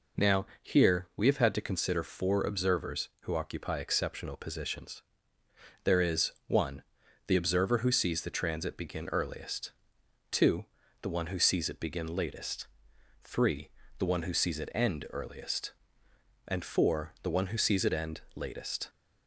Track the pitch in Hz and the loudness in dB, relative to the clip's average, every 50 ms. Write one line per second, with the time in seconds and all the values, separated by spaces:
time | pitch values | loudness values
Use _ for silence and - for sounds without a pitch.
0 | _ _ _ - 104 101 98 98 95 - - - _ - - 151 123 98 90 90 | _ _ _ 2 4 4 4 2 0 -4 -14 -20 _ 2 6 8 8 8 6 4
1 | 90 _ _ - 101 131 143 - 123 110 101 107 - - 98 - - - 87 85 | -2 _ _ 2 2 2 4 4 2 2 2 0 -2 -2 -2 -2 0 0 0 0
2 | 82 - - - 95 92 101 101 - 101 104 90 92 95 90 85 - 71 73 - | -2 -4 -6 -2 0 2 2 2 2 0 -2 0 2 2 2 2 0 -6 -6 -6
3 | - - _ _ - - 87 80 78 _ - 78 - - 82 73 71 - - - | -8 -10 _ _ -6 -2 -2 -2 -2 _ -8 -8 -4 -4 -4 -4 -2 -2 -2 -2
4 | 92 82 - - - 76 71 - - 82 76 78 73 - - - - - - - | -2 -2 -4 -6 -8 -8 -8 -6 -8 -8 -6 -6 -6 -6 -6 -8 -10 -14 -16 -16
5 | _ _ _ _ _ _ _ _ _ _ _ - - - - _ _ 101 92 90 | _ _ _ _ _ _ _ _ _ _ _ -20 -20 -20 -20 _ _ 4 4 4
6 | 90 85 82 82 - - - _ _ - 110 107 82 69 69 69 - _ _ _ | 4 2 2 0 -2 -4 -6 _ _ 2 2 2 2 2 -4 -10 -14 _ _ _
7 | _ - _ _ _ - 95 90 82 78 87 90 92 95 123 113 117 123 123 - | _ -20 _ _ _ 2 2 2 2 2 2 2 4 2 2 2 2 2 2 2
8 | - 90 82 - - 85 - - - 82 80 78 85 87 - - 87 - - 80 | 0 0 -2 -2 -4 -6 -6 -2 -2 -2 -2 -2 -4 -6 -6 -6 -10 -8 -6 -8
9 | 80 - - 87 76 69 - - - - - - - - _ _ _ _ _ _ | -6 -2 -2 -2 -2 -2 -6 -10 -8 -8 -8 -8 -8 -14 _ _ _ _ _ _
10 | _ _ _ _ _ _ - - 170 123 85 90 104 _ _ _ _ _ _ _ | _ _ _ _ _ _ 2 4 4 4 4 2 -6 _ _ _ _ _ _ _
11 | - 101 85 87 82 82 95 87 - - - 87 80 - 73 - - 80 76 87 | -6 -2 -2 -2 -2 -2 0 2 2 2 2 0 -2 -4 -6 -4 -6 -4 -4 -4
12 | 82 82 85 95 87 78 - - - - - - - - - - _ - - - | -4 -2 -2 -2 -2 -2 -4 -8 -8 -8 -8 -10 -12 -18 -18 -20 _ -20 -20 -20
13 | - - - _ - - - - 127 104 76 71 - - - - - - - - | -20 -20 -20 _ -20 -6 0 2 2 2 2 0 -6 -14 -20 -20 -20 -20 -4 -2
14 | 101 87 90 85 78 92 87 - - 90 80 76 78 - - 110 120 113 85 73 | 0 2 2 0 0 -2 -2 0 0 -2 -2 -4 -6 -6 -2 0 0 0 0 -2
15 | - - - 69 65 64 - 69 - - - - - - - _ _ _ _ _ | -6 -8 -8 -8 -8 -8 -10 -12 -8 -6 -6 -6 -6 -10 -14 _ _ _ _ _
16 | _ _ - _ _ _ _ _ _ - 92 87 85 - - - 151 92 80 78 | _ _ -20 _ _ _ _ _ _ -4 -4 -4 -4 -2 0 2 2 4 2 0
17 | 78 - - - - 90 80 90 95 92 107 107 - - 104 92 - 104 85 80 | -4 -8 -12 -6 -4 0 0 0 0 0 -2 -2 2 2 2 2 2 0 0 0
18 | 80 78 78 - - - - - - - - - - - - - - - _ _ | -2 -4 -6 -8 -12 -14 -10 -8 -8 -6 -8 -10 -10 -8 -8 -8 -10 -12 _ _
19 | _ _ _ _ _ | _ _ _ _ _